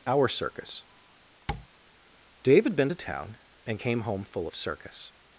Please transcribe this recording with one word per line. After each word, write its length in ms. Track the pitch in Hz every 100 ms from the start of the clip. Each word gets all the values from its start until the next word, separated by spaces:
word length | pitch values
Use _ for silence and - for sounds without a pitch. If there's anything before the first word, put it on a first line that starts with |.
| -
Our 200 | 139 127
Circus. 560 | - - - - - - - - - - - - - - - - - - - - -
Dave 200 | 127 156
had 140 | 247 165
been 120 | 139
to 60 |
town 420 | 170 - 69 85 110 - -
and 140 | - 107
came 240 | 123 120
home 240 | 113 98
full 220 | 98 101
of 100 | 82
circus. 560 | - 92 76 - - - - -